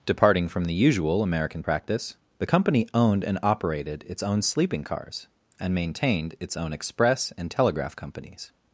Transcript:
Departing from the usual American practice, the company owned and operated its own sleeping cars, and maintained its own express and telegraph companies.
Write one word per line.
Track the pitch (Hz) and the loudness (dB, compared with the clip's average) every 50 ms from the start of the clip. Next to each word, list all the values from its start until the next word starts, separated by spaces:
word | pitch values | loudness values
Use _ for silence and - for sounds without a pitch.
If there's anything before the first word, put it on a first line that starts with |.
| _ | _
Departing | - 98 - 110 107 98 90 87 | -4 2 4 6 6 6 4 0
from | 82 - 95 87 | 0 -2 -2 -2
the | 85 85 | -2 2
usual | 90 117 156 135 98 80 78 85 104 | 4 4 4 4 4 0 0 0 0
American | 110 92 85 80 78 78 - 82 | 0 0 0 0 -2 -2 -4 -6
practice, | 76 - 78 76 _ - 104 120 - - - _ _ _ _ | -2 -2 -2 -2 _ -4 -4 -4 -4 -10 -16 _ _ _ _
the | _ 95 | _ 0
company | - - 180 196 - 156 120 110 - - | 2 4 4 4 4 2 2 2 2 2
owned | 117 120 110 101 98 - | 4 4 6 4 2 0
and | - 98 - | -2 -2 0
operated | - 104 107 - - 85 78 73 69 76 76 73 - | 2 2 2 2 0 -2 -2 -2 -4 -6 -8 -8 -8
its | - - - | -12 -8 -6
own | 98 101 101 107 101 | -2 0 0 0 0
sleeping | - - 151 175 190 - 78 73 | 0 0 0 0 0 -2 -6 -4
cars, | - - - - - - - - _ _ _ _ _ _ _ | -6 -8 -8 -8 -12 -16 -16 -18 _ _ _ _ _ _ _
and | 92 92 92 | -4 -2 0
maintained | 87 85 85 78 - - 135 107 82 78 82 - _ | 0 -2 -2 -4 -2 -2 0 0 0 -2 -6 -8 _
its | 90 - - | -10 -10 -6
own | 80 82 78 | -6 -6 -6
express | 76 73 - - - - 117 120 131 - - - - | -6 -8 -10 -12 -2 2 2 2 2 0 -4 -10 -8
and | - 87 82 | -10 -10 -6
telegraph | - - 131 107 76 76 67 71 - | -2 0 0 2 2 -2 -6 -6 -8
companies. | - 82 71 - - - - - - - - _ _ _ _ | -12 -14 -12 -12 -14 -16 -16 -18 -20 -20 -20 _ _ _ _